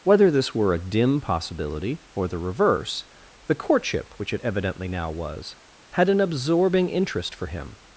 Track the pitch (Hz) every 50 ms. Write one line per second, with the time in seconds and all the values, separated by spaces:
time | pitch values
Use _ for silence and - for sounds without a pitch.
0 | _ 180 208 202 202 185 147 135 131 - - 117 104 95 87 82 90 92 104 110
1 | 120 131 139 147 - - 92 82 - - 90 76 80 73 76 76 85 107 151 165
2 | - - - 101 92 90 92 85 85 90 92 135 208 185 107 - - - - -
3 | - - - - - - - - - - 156 - - - 311 254 - - - 80
4 | - - - - 104 - - 98 - 120 95 101 90 95 90 - 90 90 92 90
5 | 85 80 78 82 82 73 76 - - - - - - - - - - - - -
6 | 180 185 196 196 196 180 160 135 123 151 170 170 185 190 175 185 180 - - 180
7 | 196 - - 101 85 - - - - 78 90 82 69 64 55 - - - -